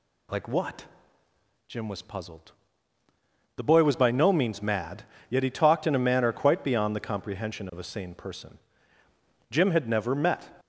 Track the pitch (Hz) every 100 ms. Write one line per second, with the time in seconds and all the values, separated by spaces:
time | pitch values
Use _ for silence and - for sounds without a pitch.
0 | _ _ _ 101 - 139 - - - -
1 | _ _ _ _ _ _ _ 120 110 95
2 | - 98 85 80 - _ _ _ _ _
3 | _ _ _ _ _ - 117 165 151 127
4 | 123 123 170 180 120 104 104 101 82 95
5 | - - - 131 131 - 156 160 160 139
6 | 127 127 120 - 143 175 143 120 107 107
7 | - 101 104 95 110 - 95 87 90 107
8 | 92 87 98 - - - _ _ _ _
9 | _ _ _ _ _ 123 190 165 120 113
10 | 113 143 170 147 - -